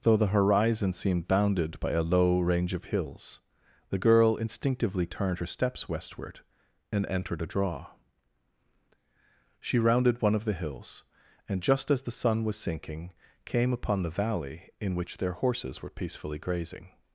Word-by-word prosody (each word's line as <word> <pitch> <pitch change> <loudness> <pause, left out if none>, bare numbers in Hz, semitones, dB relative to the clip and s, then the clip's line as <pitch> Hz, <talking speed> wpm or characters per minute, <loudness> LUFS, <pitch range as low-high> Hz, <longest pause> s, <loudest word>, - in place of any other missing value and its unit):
Though 110 -1 +6
the 110 -1 +3
horizon 100 0 +3
seemed 90 -2 -1
bounded 95 -5 +2
by - - -2
a 85 - +2
low 90 +2 +4
range 90 0 +1
of 90 - -5
hills, 85 -9 -5 0.5
the 95 - -1
girl 115 +2 +7
instinctively 110 -4 -1
turned 90 +1 -3
her 85 - -4
steps 125 +8 -2
westward, - - -6 0.5
and 100 -1 +1
entered 90 -3 -3
a 85 - -3
draw. 95 -6 -3 1.7
She 125 - 0
rounded 120 +1 +4
one 105 -1 +4
of 110 0 -1
the 110 - +1
hills, 75 -8 -7 0.4
and 95 -2 -2
just 135 +6 +2
as 135 -2 +3
the 125 - -5
sun 115 -2 +1
was 110 -1 -1
sinking, 80 -1 -5 0.3
came 120 +1 +1
upon 105 -5 -1
the 85 -1 -4
valley 85 -7 -3
in 95 -4 -2
which 90 0 -4
their 90 -1 -2
horses 105 - -2
were - - -9
peacefully 75 0 -5
grazing. 85 +1 -5
95 Hz, 160 wpm, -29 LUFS, 85-110 Hz, 1.7 s, girl